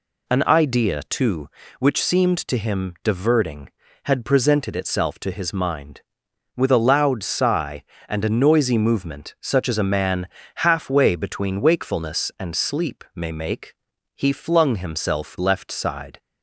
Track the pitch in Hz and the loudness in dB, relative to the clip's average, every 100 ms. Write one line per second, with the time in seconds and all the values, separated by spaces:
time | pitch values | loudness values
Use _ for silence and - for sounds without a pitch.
0 | _ _ _ 127 - 165 147 120 110 73 | _ _ _ 0 4 4 4 2 0 -2
1 | - - 127 85 71 _ - - 135 - | -6 -2 0 0 -8 _ -20 0 0 2
2 | - 180 180 180 - 120 110 98 92 87 | -2 2 2 0 -2 -4 -2 -2 -4 -2
3 | - 92 101 120 87 73 71 _ _ _ | -2 0 2 2 0 -6 -16 _ _ _
4 | - 135 113 139 123 147 117 90 - - | -2 -2 2 2 4 2 0 -6 -4 -2
5 | 80 - 95 85 90 95 90 78 71 73 | -2 -2 -6 -4 -6 -2 -2 -4 -10 -18
6 | _ _ _ _ _ - 131 123 117 143 | _ _ _ _ _ -2 4 4 4 4
7 | 147 120 - - 123 95 73 73 _ - | 2 0 -6 0 0 0 -2 -10 _ -20
8 | - 104 104 113 143 160 127 117 110 113 | -6 -2 0 4 4 4 4 2 2 0
9 | 85 73 - _ - 135 131 107 98 98 | -4 -12 -14 _ -2 0 0 0 0 0
10 | 95 92 90 - - - 170 165 - 139 | 0 -2 -4 -14 -20 -2 0 0 0 2
11 | 127 85 95 - 98 95 139 170 - 92 | 2 2 -6 -4 -4 0 2 0 -2 -4
12 | 80 82 - _ 92 82 - 147 165 - | -4 -6 -8 _ -8 -6 -4 -4 -6 -8
13 | - 87 82 80 80 120 - _ _ _ | -16 -8 -6 -4 -6 -6 -10 _ _ _
14 | _ _ 139 135 - 170 151 107 90 78 | _ _ -2 -2 0 2 2 0 -4 -6
15 | - 76 78 - 92 95 - - 90 71 | -2 -4 -4 -2 0 0 -4 -6 -6 -6
16 | 69 - _ _ | -14 -18 _ _